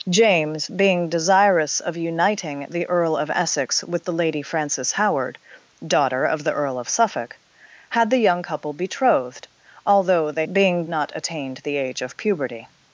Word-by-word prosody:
James, 170 -7 +4
being 185 -4 +2
desirous 175 -1 +4
of 175 - -6
uniting 165 -3 -1
the 170 0 -3
Earl 170 -3 +1
of 150 - -2
Essex 155 -7 +1
with 175 0 -5
the 180 - -4
Lady 165 -3 -1
Frances 145 -3 -2
Howard, - - 0 0.5
daughter 130 -2 +1
of 155 -2 -1
the 155 - 0
Earl 135 -3 -3
of 120 - -8
Suffolk, 230 -2 0 0.5
had 230 -1 +2
the 260 - +3
young 180 -7 +3
couple 150 -3 -6
betrothed, 180 - -1 0.4
although 185 -6 +3
they 155 +1 -2
being 180 -1 +2
not 155 -3 -2
attained 140 -6 -6
the 145 -1 -3
age 130 -2 -3
of 125 0 -7
puberty. 135 - -3
165 Hz, 160 wpm, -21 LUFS, 145-185 Hz, 0.5 s, James